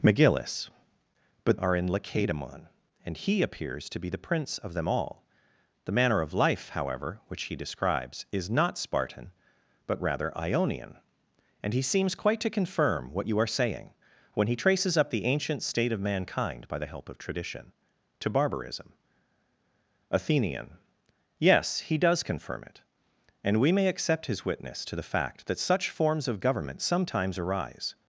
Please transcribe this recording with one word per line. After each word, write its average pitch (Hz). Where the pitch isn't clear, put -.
MEGILLUS: 101
But 107
are 92
in 90
Lacedaemon, 82
and 82
he 202
appears 73
to 90
be 87
the 85
prince -
of 85
them 82
all; 98
the -
manner 117
of 78
life, 131
however, 71
which -
he -
describes 73
is 92
not 170
Spartan, -
but 92
rather 78
Ionian, 85
and 107
he 127
seems 190
quite 226
to 226
confirm 107
what 85
you 104
are 113
saying, 82
when 107
he 120
traces 185
up 147
the 101
ancient 143
state 117
of 101
mankind 95
by 76
the 73
help 76
of 69
tradition 78
to -
barbarism. 101
ATHENIAN: 82
Yes, 156
he -
does 170
confirm 71
it; -
and 107
we 147
may 190
accept 160
his 104
witness 67
to -
the 82
fact -
that 92
such -
forms 156
of 107
government 87
sometimes 95
arise. 87